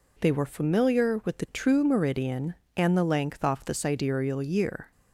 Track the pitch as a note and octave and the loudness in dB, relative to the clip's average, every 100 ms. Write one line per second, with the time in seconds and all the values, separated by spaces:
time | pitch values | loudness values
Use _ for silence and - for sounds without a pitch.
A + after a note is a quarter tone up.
0 | _ _ E3 C#3+ C#3+ - D3+ F#3 C4 A#3+ | _ _ 0 0 -4 -2 0 2 2 2
1 | A#3 A3 - - - - C4 C#4 D4 B3 | 0 -2 -4 -6 -8 -2 2 2 4 2
2 | D3 C3+ C3 B2+ D3+ - _ - F3 F3+ | 2 0 -4 -4 -6 -8 _ 0 4 4
3 | E3+ D3+ C#3+ - C#3+ C3+ - - D3+ D3 | 4 2 0 -2 -2 -2 -6 -4 -2 -2
4 | C#3 C3+ C3+ C3+ C#3 F#3+ F#3+ - - _ | -2 -2 -2 -4 -2 -2 -2 -4 -16 _
5 | _ | _